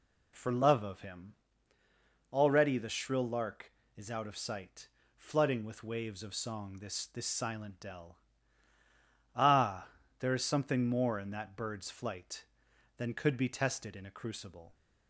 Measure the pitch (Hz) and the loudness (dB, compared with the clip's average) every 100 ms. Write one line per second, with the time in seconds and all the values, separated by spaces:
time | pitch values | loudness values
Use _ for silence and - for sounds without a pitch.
0 | _ _ _ - 127 123 139 135 101 92 | _ _ _ -8 -2 4 6 6 2 -8
1 | 98 90 95 - _ _ _ _ _ _ | -12 -12 -16 -20 _ _ _ _ _ _
2 | _ _ _ 135 147 143 147 127 107 - | _ _ _ 4 6 8 6 2 -2 -6
3 | - 135 120 120 110 - - _ _ - | 0 0 2 0 -4 -8 -20 _ _ -14
4 | 90 113 107 - - 104 92 - - _ | -6 -6 -6 -8 -6 -6 -8 -18 -20 _
5 | _ _ - 151 147 123 107 107 110 113 | _ _ 0 4 4 2 -2 -8 -6 -4
6 | 113 95 104 - 120 110 98 95 101 - | -4 -8 -8 -6 -6 -6 -8 -10 -8 -8
7 | - 123 - - 117 110 104 92 101 90 | -6 -6 -6 -2 -2 -4 -8 -10 -12 -12
8 | 85 - _ _ _ _ _ _ _ _ | -14 -20 _ _ _ _ _ _ _ _
9 | _ _ _ 120 139 139 113 92 - - | _ _ _ 4 6 8 6 -2 -14 -20
10 | _ _ 127 127 - 143 - 127 120 123 | _ _ -2 0 2 0 2 2 2 4
11 | 123 107 98 104 107 101 110 104 - - | 2 0 -4 -6 -8 -6 -6 -6 -10 -6
12 | 120 92 - - - _ _ _ _ _ | -6 -6 -10 -16 -16 _ _ _ _ _
13 | 120 117 151 127 127 - 135 - 107 95 | -6 2 0 2 -2 2 0 0 -10 -10
14 | 95 - 117 104 95 87 82 _ _ _ | -12 -8 -8 -8 -12 -16 -20 _ _ _